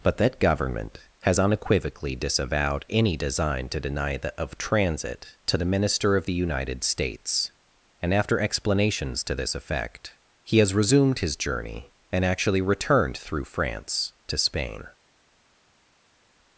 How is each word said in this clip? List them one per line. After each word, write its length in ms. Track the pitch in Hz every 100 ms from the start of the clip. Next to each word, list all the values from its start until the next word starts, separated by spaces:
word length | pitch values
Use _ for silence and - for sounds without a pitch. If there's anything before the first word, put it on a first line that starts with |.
But 140 | 95 -
that 220 | 113 -
Government 600 | 90 76 65 57 53 - - _
has 180 | 98 92
unequivocally 760 | 98 104 - 95 73 - 71 64
disavowed 720 | 67 - 67 73 71 71 -
any 280 | 110 113 76
design 500 | 71 69 78 65 65
to 100 | 73
deny 360 | 69 71 71 67
the 180 | - -
of 180 | 78 -
transit 800 | - 110 92 76 60 62 - _ -
to 100 | 82
the 80 | 87
minister 500 | 98 101 - 104 98
of 100 | 90
the 80 |
United 520 | 87 87 67 65 64 -
States, 680 | - 67 - - - - _ _ _ _ _
and 120 | 87
after 260 | 98 104 107
explanations 840 | 104 - 107 98 104 - 67 60 -
to 100 | 67
this 200 | 64 -
effect 600 | - 71 55 - - - _ _ -
he 140 | 110
has 140 | 104
resumed 460 | 98 104 139 135 127
his 160 | 85 71
journey 560 | - 62 55 55 - _ _
and 140 | 92 92
actually 360 | 92 - 95
returned 560 | 92 101 - 139 69 65
through 260 | - 76
France 720 | 65 - 67 53 - - - _ -
to 100 | -
Spain. 500 | - 80 62 53 - _ _ _ _ _ _ _ _ _ _ _ _ _ _ _ _